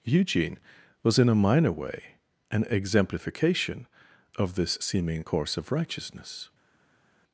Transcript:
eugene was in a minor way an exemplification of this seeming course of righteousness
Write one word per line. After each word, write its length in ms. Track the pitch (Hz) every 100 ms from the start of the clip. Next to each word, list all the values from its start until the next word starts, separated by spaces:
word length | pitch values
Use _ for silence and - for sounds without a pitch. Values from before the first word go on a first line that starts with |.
eugene 540 | - 160 190 92 82 82 - - _ _
was 140 | 117 113
in 100 | 120
a 80 | 107
minor 360 | 98 139 147
way 440 | 76 65 - - _ _ _ _
an 120 | 107 -
exemplification 1160 | 104 98 107 95 82 - - 160 180 - 82 120 _ _ _ _ -
of 180 | 95 92
this 220 | 85 -
seeming 440 | - 101 82 80
course 360 | 80 82 76 -
of 140 | 78
righteousness 800 | 147 165 - - - - - - _ _ _ _ _ _ _ _